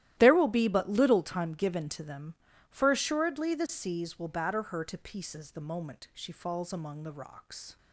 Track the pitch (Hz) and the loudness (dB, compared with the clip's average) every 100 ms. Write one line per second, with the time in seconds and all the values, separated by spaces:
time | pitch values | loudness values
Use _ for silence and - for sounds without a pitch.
0 | _ _ 233 339 294 233 226 185 - 208 | _ _ 10 10 4 4 2 0 0 4
1 | 269 214 156 185 165 156 196 170 151 - | 6 6 4 -4 -4 -2 -2 -2 -6 -10
2 | 151 143 151 - _ _ _ - 269 277 | -10 -12 -14 -16 _ _ _ 2 4 4
3 | - 302 330 285 320 311 330 - 190 170 | 0 0 -2 -2 -4 -2 -4 -4 -6 -4
4 | 170 - 165 170 165 214 208 170 160 - | -6 -8 -8 -4 -2 -4 -4 -8 -8 -10
5 | - 202 - 151 151 165 151 170 156 127 | -12 -12 -12 -14 -14 -12 -8 -8 -8 -14
6 | - - - - 175 175 175 180 151 147 | -20 -14 -14 -10 -6 -6 -6 -8 -8 -10
7 | 156 143 127 - _ - - - _ | -12 -12 -16 -18 _ -18 -16 -20 _